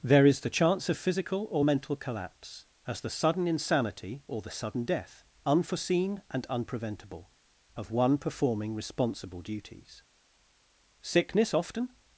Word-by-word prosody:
There 140 +1 +9
is 140 -1 +8
the - - -3
chance 180 +3 +3
of 170 - +2
physical 190 +3 -1
or 150 -2 +2
mental 145 0 +2
collapse, 125 -6 -9 0.2
as - - -5
the - - -5
sudden 170 +2 +1
insanity 140 - -1
or 110 - -5
the - - -12
sudden 120 +2 -4
death, - - -4 0.2
unforeseen 180 +5 +1
and 130 -2 -4
unpreventable, 115 -3 -6 0.5
of - - -10
one 125 +4 +4
performing 110 -6 -1
responsible 110 -5 -4
duties. 105 +2 -11 1.0
Sickness 190 +6 +3
often 220 +10 -1
140 Hz, 135 wpm, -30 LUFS, 115-175 Hz, 1.0 s, There